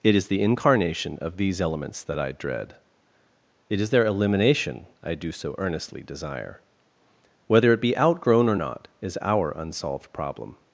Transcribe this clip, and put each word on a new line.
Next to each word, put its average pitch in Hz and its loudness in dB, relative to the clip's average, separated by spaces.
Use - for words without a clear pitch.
It 107 6
is 95 2
the 101 0
incarnation 101 2
of 85 -8
these 95 -2
elements 80 -4
that 71 -6
I 69 -4
dread. 64 -8
It 101 -2
is 107 -2
their 120 4
elimination 101 2
I 82 -4
do 80 -6
so 76 -8
earnestly - -6
desire. 71 -10
Whether 113 6
it 113 4
be 120 2
outgrown 123 4
or 107 2
not 73 -6
is 95 -8
our 95 0
unsolved 78 -8
problem. 67 -8